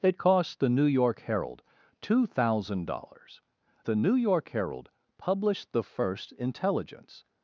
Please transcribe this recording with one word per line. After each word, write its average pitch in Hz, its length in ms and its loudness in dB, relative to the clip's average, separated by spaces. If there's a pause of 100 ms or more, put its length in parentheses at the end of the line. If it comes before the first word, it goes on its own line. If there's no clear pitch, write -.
It 185 180 2
cost 185 420 2
the 127 100 2
New 131 160 4
York 127 360 2
Herald 76 400 -4 (400)
two 247 240 2
thousand 104 600 -2
dollars, - 560 -12 (440)
the 110 100 0
New 151 200 2
York 208 340 0
Herald 73 400 -4 (260)
published 196 560 -2
the 117 120 0
first - 500 -4
intelligence. 127 880 -6 (200)